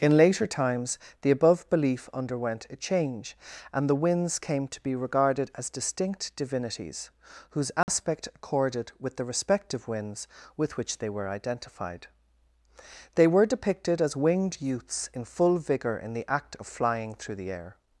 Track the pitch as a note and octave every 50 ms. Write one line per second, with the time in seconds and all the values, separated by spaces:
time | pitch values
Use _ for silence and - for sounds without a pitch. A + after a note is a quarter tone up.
0 | D3 D3 D3+ D3+ D#3+ F#3 F#3+ - A3 - - - C3+ B2+ B2 B2 B2 B2 - -
1 | - - - _ - C#3 C#3 C3 D#3+ D#3+ F3+ F3 - _ F#3 E3 D3 C3+ B2+ B2
2 | - - - C3 C3 B2 B2+ A#2+ A#2+ A#2 A2+ A2 - - A#2+ - - - F#3+ F3+
3 | D#3+ C3+ B2 G#2+ - - - _ - - - - - - - C3+ C#3+ C#3 C#3+ C#3
4 | D#3+ F3 F3 F3 F3 E3+ - - - - D3+ C#3 C#3 C3 - - _ C#3 C3 B2+
5 | B2+ B2 - C3+ C3+ C#3 C3+ C#3 C3+ - - - B2+ - - C3 - - - -
6 | F#3+ F#3+ G3 - - - _ - C#3+ B2+ C3+ B2+ B2 A2+ - - G2 D#2 C2 -
7 | - - _ _ _ - - - - _ - D3+ C#3+ - - D#3 F3+ - - -
8 | _ - D#3+ - - - _ _ - - - C#3 C3+ C3 B2 A#2+ A#2 - _ _
9 | C3 C3 - - B2+ A#2+ A#2+ - - - G3 G3+ - _ - A#2+ - - A2+ G#2+
10 | G#2 G#2 G#2 - - _ - - - - _ - D3+ D3 - - A2+ - - _
11 | A2+ G#2+ G2+ G#2 G2 F#2+ G2 G2+ - B2 B2 B2 - - - - G2 F2 F2 F2
12 | - - _ _ _ _ _ _ _ _ _ _ _ _ _ - - - - -
13 | - _ _ F3 E3 E3 E3+ F#3+ A3 A3 C4 - - G#3 F3+ - - F3+ E3+ -
14 | E3 D3 - C#3 C#3+ D#3+ F3 F#3 F#3+ F#3+ E3 - C3+ C3+ C3 A#2+ - _ - -
15 | - - _ B2+ A#2 - - - F3 F3 F3+ F3 D3+ - C#3+ B2+ - A#2+ A2 -
16 | - A2 A2+ A#2 - - C3+ D3 - - - - G#2 - - - B2 A#2 A#2 A2+
17 | A2 A2 G#2+ - - - G#2+ G2 F#2 F#2+ F#2 F2 E2+ F2+ - _ _ _ _ _